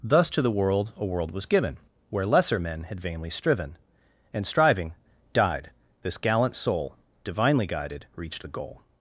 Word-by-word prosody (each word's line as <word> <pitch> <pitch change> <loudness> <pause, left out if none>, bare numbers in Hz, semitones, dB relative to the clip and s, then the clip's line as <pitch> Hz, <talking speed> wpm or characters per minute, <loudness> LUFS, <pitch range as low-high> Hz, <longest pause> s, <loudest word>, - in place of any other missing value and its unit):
Thus 165 +9 +5
to 150 - +1
the 120 -4 +2
world 100 +1 +1
a 105 - -5
world 90 -4 -3
was 95 +3 -3
given. - - +2 0.3
Where 100 -2 -2
lesser 115 - +5
men 80 -2 -6
had 90 +1 -10
vainly 80 -2 -7
striven, 80 -1 0 0.6
And 105 -2 -3
striving 95 - +4 0.4
died, - - +2 0.3
this - - 0
gallant 115 +3 +2
soul, - - -1 0.3
Divinely 135 -7 +2
guided, 75 -3 -7
reached 85 -2 -9
the - - -11
goal. - - -10
95 Hz, 165 wpm, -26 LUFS, 85-115 Hz, 0.6 s, Thus